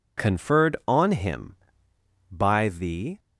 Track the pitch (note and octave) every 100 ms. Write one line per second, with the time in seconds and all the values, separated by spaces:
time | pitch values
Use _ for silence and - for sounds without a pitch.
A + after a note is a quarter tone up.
0 | _ - A2 F#2 - D3+ D#3+ - - C3+
1 | F#3+ D3+ F#2+ C2 - - _ _ _ _
2 | _ _ _ F2 G2+ G#2 G#2+ E2+ F2+ E2+
3 | B2 G3 _